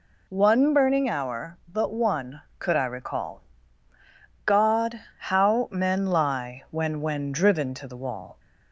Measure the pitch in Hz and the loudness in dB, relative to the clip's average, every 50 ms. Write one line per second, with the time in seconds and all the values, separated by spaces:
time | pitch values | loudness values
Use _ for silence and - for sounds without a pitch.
0 | _ _ _ _ _ _ 190 190 202 208 220 247 277 302 294 285 269 262 269 277 | _ _ _ _ _ _ 0 4 4 6 6 6 4 4 4 4 4 4 2 2
1 | 277 240 170 143 135 127 120 117 143 165 175 - _ 165 175 214 226 - 220 233 | 2 0 0 -2 -2 -2 -4 -6 -6 -10 -14 -18 _ -8 -4 -4 -2 -2 -2 0
2 | 233 214 170 143 127 123 139 151 - _ _ - - 180 165 151 131 123 123 127 | 0 0 0 0 -4 -8 -12 -16 -18 _ _ -8 -2 0 0 0 0 -2 -4 -8
3 | 123 - 143 123 98 80 - - _ _ - _ _ _ _ _ _ _ _ _ | -8 -6 -6 -4 -6 -6 -10 -16 _ _ -20 _ _ _ _ _ _ _ _ _
4 | - - _ - - _ _ _ _ - 202 202 220 220 220 226 226 226 226 220 | -20 -20 _ -20 -20 _ _ _ _ 2 4 4 4 4 2 0 0 -2 -6 -10
5 | - - _ _ - - 190 190 196 208 220 240 247 - - 180 190 185 190 190 | -16 -20 _ _ -6 -2 2 4 4 4 4 2 -2 -2 -2 -2 0 0 0 0
6 | 196 190 180 165 151 143 135 131 123 123 123 131 - _ 160 160 160 156 156 151 | 0 0 2 2 2 2 0 -4 -6 -8 -12 -16 -18 _ -4 -2 -2 -2 -2 -4
7 | 147 156 151 143 143 139 139 147 180 208 190 160 143 131 127 - - 123 127 123 | -4 -4 -4 -4 -4 -4 -2 2 2 2 2 2 -2 -4 -6 -8 -10 -12 -10 -8
8 | 131 131 113 95 92 90 - _ _ _ _ _ _ _ | -8 -8 -8 -8 -12 -14 -18 _ _ _ _ _ _ _